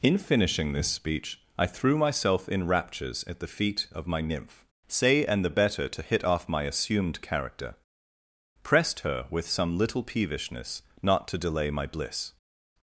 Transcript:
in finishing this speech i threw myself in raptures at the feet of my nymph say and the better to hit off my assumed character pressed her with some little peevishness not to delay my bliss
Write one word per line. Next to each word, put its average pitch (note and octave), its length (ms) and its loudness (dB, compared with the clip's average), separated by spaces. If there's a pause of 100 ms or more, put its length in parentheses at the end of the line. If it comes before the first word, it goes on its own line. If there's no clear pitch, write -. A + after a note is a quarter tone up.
in D#3 160 6
finishing F2 560 2
this D2 140 0
speech - 520 -4 (200)
i F2+ 80 4
threw C3+ 280 2
myself C#3 540 2
in F#2+ 160 0
raptures E2 640 -2
at E2+ 120 -10
the F2 80 -6
feet - 440 -2
of E2+ 160 -6
my E2 120 -2
nymph D#2+ 440 -4 (240)
say C#3 380 4
and G2+ 200 2
the F2 40 2
better G2+ 380 2
to - 140 -8
hit - 220 0
off F2 260 0
my D#2 140 -2
assumed F2 580 -2
character C2 540 -6 (880)
pressed - 380 2
her B1+ 280 -2
with E2 180 -2
some E2+ 300 0
little A#2 240 0
peevishness D2 800 -4 (220)
not F#2+ 240 2
to F#2+ 100 -6
delay D#2 320 0
my D2 160 -2
bliss - 460 -8 (600)